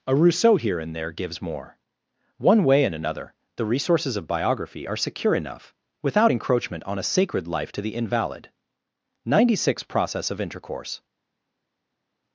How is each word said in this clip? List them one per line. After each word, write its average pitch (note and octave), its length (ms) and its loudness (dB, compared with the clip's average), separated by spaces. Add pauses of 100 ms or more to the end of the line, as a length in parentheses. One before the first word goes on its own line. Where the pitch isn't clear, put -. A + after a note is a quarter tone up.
A C3+ 80 2
Rousseau F3 400 6
here G2+ 240 0
and D#2+ 160 -6
there E2 160 -4
gives E2+ 320 -6
more. D#2 340 -8 (600)
One F#3 260 4
way C#3 220 6
and F2+ 100 -2
another, D2+ 400 -6 (220)
the A#2 80 -2
resources C3+ 500 0
of E2+ 140 -6
biography E2+ 580 -2
are A2 100 -4
secure - 380 -2
enough, D2 400 -6 (300)
without G#3 280 4
encroachment A#2+ 540 0
on G2 140 -4
a F#2 60 -4
sacred A2 440 0
LIFE D#2 240 -4
TO - 80 -6
THE G#2 160 -6
INVALID. G#2+ 540 -4 (720)
Ninety G3 400 2
six - 200 0
process F2+ 460 -2
of G2+ 120 -6
intercourse. - 580 -8 (1400)